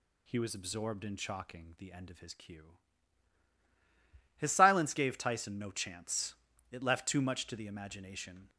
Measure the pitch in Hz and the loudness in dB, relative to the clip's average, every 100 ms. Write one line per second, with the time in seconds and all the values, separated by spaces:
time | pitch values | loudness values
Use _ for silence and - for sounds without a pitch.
0 | _ _ - 120 117 101 90 110 110 104 | _ _ -4 -2 -2 -4 -6 -4 -2 -4
1 | 107 98 - 95 87 85 82 80 95 90 | -6 -6 -4 -6 -8 -12 -16 -14 -14 -12
2 | 90 87 85 - - 80 78 - _ _ | -14 -14 -16 -16 -16 -18 -18 -20 _ _
3 | _ _ _ _ _ _ _ _ _ _ | _ _ _ _ _ _ _ _ _ _
4 | _ - _ _ 147 - 190 190 147 - | _ -20 _ _ 0 10 10 10 4 2
5 | 135 123 123 117 - 101 104 - 101 87 | 0 0 -2 0 -4 -6 -6 -4 -6 -6
6 | - - - - _ - _ 123 127 127 | -6 -4 -4 -8 _ -20 _ -2 2 4
7 | - 147 131 127 - 110 104 101 101 101 | 4 4 4 0 -4 -6 -6 -8 -8 -10
8 | 95 95 - 90 101 | -10 -10 -10 -14 -18